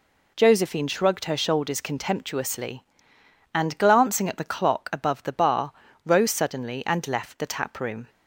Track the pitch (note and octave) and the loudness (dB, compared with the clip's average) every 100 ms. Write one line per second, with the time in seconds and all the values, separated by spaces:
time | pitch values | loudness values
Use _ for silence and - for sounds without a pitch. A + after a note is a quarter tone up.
0 | _ _ _ - A3+ G#3+ F3+ D#3+ C#3+ - | _ _ _ 4 6 6 2 -2 -4 0
1 | F#3+ F#3 - D3 - D#3 D3 C#3 - C#3+ | 0 0 -4 -4 0 0 0 -6 -6 -6
2 | - F#3+ - C#3 C3 - A#2+ B2 _ _ | -4 -4 -4 -6 -6 -8 -8 -12 _ _
3 | _ _ _ _ _ D#3+ D#3+ - G3+ A3 | _ _ _ _ _ -2 -2 4 6 6
4 | C4 - F#3+ - D#3+ - E3+ B2 - C#3 | 4 0 -4 -4 -8 0 0 0 -4 -4
5 | D3+ C#3 - C#3+ D#3+ B2 C#3+ _ - _ | -2 -2 -6 0 2 2 -4 _ -20 _
6 | D#3+ E3+ A3+ - D3+ C3+ A#2+ B2+ - E3+ | 2 4 4 0 -2 -2 -8 -6 -2 -2
7 | D3 A#2+ - - D3 - - - B2 A2 | -2 -4 -6 -10 -8 -6 -8 -6 -8 -8
8 | B2 _ | -14 _